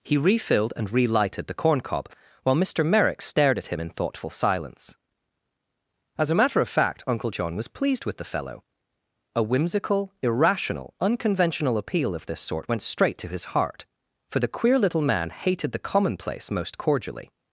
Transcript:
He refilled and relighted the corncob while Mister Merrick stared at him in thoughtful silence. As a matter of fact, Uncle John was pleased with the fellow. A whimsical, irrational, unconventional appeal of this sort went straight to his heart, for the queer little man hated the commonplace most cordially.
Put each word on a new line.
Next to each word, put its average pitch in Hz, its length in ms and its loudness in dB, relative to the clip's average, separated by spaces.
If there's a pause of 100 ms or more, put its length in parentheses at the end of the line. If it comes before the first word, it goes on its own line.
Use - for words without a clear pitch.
He 147 140 2
refilled 139 580 2
and 101 160 -2
relighted 110 560 2
the - 60 -8
corncob 127 560 0 (340)
while 131 120 4
Mister 170 280 0
Merrick 156 380 2
stared 139 360 2
at 92 100 -6
him 80 140 -4
in 82 100 -4
thoughtful - 400 -4
silence. 90 680 -2 (1200)
As 156 140 0
a 165 40 2
matter 220 260 4
of 117 80 0
fact, 107 380 0
Uncle 117 240 -2
John 85 260 -4
was 113 100 -4
pleased 269 380 -2
with 104 120 -2
the 82 80 -8
fellow. 67 380 -6 (720)
A 117 80 4
whimsical, 175 680 0 (100)
irrational, 120 760 0
unconventional 175 760 2
appeal 110 380 -2
of 80 100 -6
this 82 160 -4
sort - 260 -4
went 117 140 -2
straight - 380 0
to 92 100 -6
his 87 160 -4
heart, - 400 -2 (440)
for - 100 -2
the 117 80 2
queer 254 320 2
little 170 220 2
man 98 280 0
hated 180 440 -2
the - 120 -6
commonplace 135 680 -2
most 90 260 -2
cordially. 78 540 -2 (220)